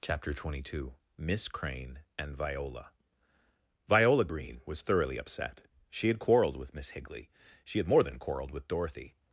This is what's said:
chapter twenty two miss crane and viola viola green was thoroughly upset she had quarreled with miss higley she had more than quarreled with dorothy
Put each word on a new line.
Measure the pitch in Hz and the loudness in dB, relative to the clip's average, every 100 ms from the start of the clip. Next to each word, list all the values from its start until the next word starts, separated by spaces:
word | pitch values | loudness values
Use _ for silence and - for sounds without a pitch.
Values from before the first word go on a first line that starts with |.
chapter | - 76 - | -2 -4 -2
twenty | 71 80 71 67 | -4 -4 -6 -6
two | 76 64 - _ | -6 -8 -12 _
miss | - 78 107 - | -8 -2 0 -2
crane | - - 65 64 69 - - | -4 -6 -8 -10 -14 -12 -10
and | 73 | -8
viola | 69 76 69 69 60 - _ _ _ _ _ _ _ _ _ - | -4 -4 -4 -6 -8 -14 _ _ _ _ _ _ _ _ _ 4
viola | 107 117 139 | 6 8 6
green | 90 80 60 60 | 2 -2 -8 -12
was | - 78 | -8 -6
thoroughly | - 95 69 64 | 2 2 2 -2
upset | - - - - _ _ _ | -6 -6 -6 -10 _ _ _
she | - 110 | 0 0
had | 113 | 2
quarreled | - 120 85 | 6 6 6
with | 64 64 | 0 -10
miss | 73 - | -8 -8
higley | - - 62 - _ - - | -8 -12 -14 -14 _ -20 -20
she | - 107 | -4 -2
had | 82 | 6
more | 147 | 6
than | 90 62 | 6 -2
quarreled | - 67 67 | -6 -4 -4
with | 71 - | -8 -4
dorothy | 87 85 62 64 _ _ | -2 -2 -6 -16 _ _